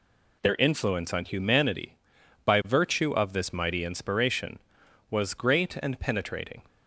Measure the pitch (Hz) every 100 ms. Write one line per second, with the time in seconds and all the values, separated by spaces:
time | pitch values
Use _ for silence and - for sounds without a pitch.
0 | _ _ _ _ - - 139 156 - 90
1 | 85 90 90 98 95 127 143 90 50 _
2 | _ _ _ _ - 104 101 135 175 -
3 | 156 - 101 95 90 87 85 87 85 90
4 | - 101 127 - - - _ _ _ _
5 | _ 107 98 - 120 156 180 - 139 127
6 | - 107 - - - - _ _